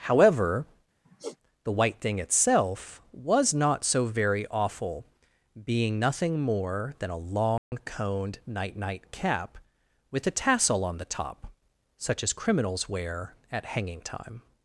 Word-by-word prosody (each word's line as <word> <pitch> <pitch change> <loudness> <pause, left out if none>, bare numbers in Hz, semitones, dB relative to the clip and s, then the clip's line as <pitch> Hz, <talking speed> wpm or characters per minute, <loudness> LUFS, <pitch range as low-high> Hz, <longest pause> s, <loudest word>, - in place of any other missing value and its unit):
However, - - +6 1.0
the 110 - -3
white 110 +1 +2
thing 105 -3 -1
itself 245 - +3
was 275 - +3
not 145 -1 +2
so 125 -2 +4
very 105 -2 +1
awful, 105 -3 -3 0.6
being 115 -1 0
nothing 150 +7 +1
more 105 +1 -2
than - - -5
a 85 -1 -8
long 110 +5 -1
coned 100 -1 -4
night 100 -6 -6
night 100 -2 -7
cap - - -3 0.5
with 135 +6 -3
a - - +4
tassel 245 - +4
on 90 -2 -3
the 90 - -9
top, - - -8 0.4
such - - -2
as - - +2
criminals 95 0 0
wear 85 -3 -6 0.2
at - - -4
hanging 85 -2 -5
time. 120 +4 -11
105 Hz, 135 wpm, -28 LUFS, 95-125 Hz, 1.0 s, However